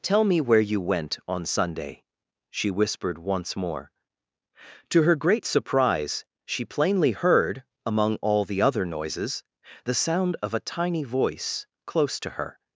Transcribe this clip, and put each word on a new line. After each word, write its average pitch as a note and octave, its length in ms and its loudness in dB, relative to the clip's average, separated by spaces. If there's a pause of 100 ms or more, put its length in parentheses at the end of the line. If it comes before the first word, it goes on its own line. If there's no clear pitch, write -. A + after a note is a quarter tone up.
"Tell G#3+ 220 2
me F3+ 180 4
where A#2 180 6
you G#2 220 2
went F2 460 -2
on F2+ 180 -4
Sunday," D#2+ 580 -4 (460)
she - 220 -2
whispered F#2+ 460 -2
once F2+ 380 -4
more. D#2+ 360 -6 (960)
To E3 140 6
her E3 120 6
great F3 300 0
surprise, A2+ 800 0 (200)
she - 200 -6
plainly E3 460 2
heard, A2+ 520 2 (220)
among G#2+ 360 2
all G#2 240 2
the F#2+ 160 -2
other A#2 240 2
noises, E2 580 -6 (420)
the B2 80 -2
sound F3+ 480 0
of G#2 120 -4
a A2+ 60 0
tiny E3+ 440 -4
voice B2 640 -2 (200)
close D3+ 360 0
to - 100 -8
her. - 280 -8 (160)